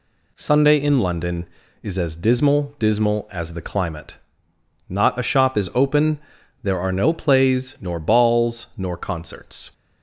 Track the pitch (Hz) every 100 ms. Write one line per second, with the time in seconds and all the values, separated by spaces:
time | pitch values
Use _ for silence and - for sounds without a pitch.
0 | _ _ _ - - 151 147 151 147 143
1 | 92 85 87 87 85 _ _ _ 107 92
2 | 85 80 98 120 143 147 139 - 110 107
3 | 107 104 - 92 82 82 - 101 87 78
4 | - - _ _ _ _ _ _ - 95
5 | 113 - 120 135 131 107 92 123 139 147
6 | 156 151 - _ _ _ 98 92 92 92
7 | 117 165 - 131 135 127 127 - 92 85
8 | 80 117 120 117 117 117 - - 92 87
9 | - 85 85 - - - - _ _ _